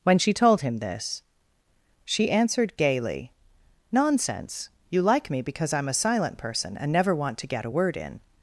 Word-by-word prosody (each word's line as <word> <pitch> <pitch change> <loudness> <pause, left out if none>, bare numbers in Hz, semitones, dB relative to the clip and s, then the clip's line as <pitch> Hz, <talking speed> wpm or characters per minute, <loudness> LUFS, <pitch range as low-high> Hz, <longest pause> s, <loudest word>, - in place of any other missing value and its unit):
When 185 0 +6
she 210 +3 +3
told 225 -1 +6
him 120 -5 -3
this 105 - -6 0.8
she 215 0 +1
answered 230 0 +2
gaily: 125 - -1 0.6
"Nonsense. 275 +1 0 0.2
You 185 - +2
like 225 - +2
me 130 -3 -3
because 150 +3 -4
I'm 140 -2 -1
a 135 - -4
silent 220 - +1
person 115 0 -4
and 145 +2 -3
never 185 +3 +3
want 140 -7 -4
to - - -7
get - - -5
a - - -6
word 175 +6 0
in." 70 -2 -10
175 Hz, 180 wpm, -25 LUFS, 135-220 Hz, 0.8 s, When